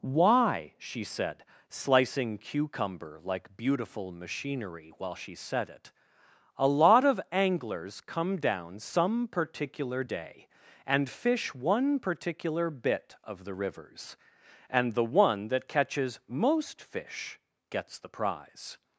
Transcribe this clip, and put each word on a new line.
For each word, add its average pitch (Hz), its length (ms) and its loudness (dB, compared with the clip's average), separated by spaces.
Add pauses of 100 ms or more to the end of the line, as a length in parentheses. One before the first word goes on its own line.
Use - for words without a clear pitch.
'Why,' 160 760 2
she - 260 -8
said, 87 420 -4 (240)
slicing 127 720 2
cucumber 92 840 -4
like 92 320 -4
beautiful 113 560 -2
machinery 87 840 -8
while 92 180 -6
she - 200 -12
said 117 340 -4
it, - 220 -20 (680)
'a 135 100 4
lot 175 380 8
of 240 160 4 (100)
anglers 139 720 0
come 180 360 -2
down 98 420 -2
some 214 480 0
particular 135 760 -4
day 101 460 -6 (380)
and 139 220 2
fish - 460 -2
one 240 460 0
particular 170 720 -2
bit 120 500 -2
of 95 220 -12
the 98 100 -6
rivers. - 600 -6 (520)
And 123 260 2
the 117 100 4
one 117 440 4
that 127 200 -2
catches 139 580 0
most 254 560 0
fish - 560 -10 (320)
gets - 300 -6
the - 80 -16
prize. - 720 -6 (180)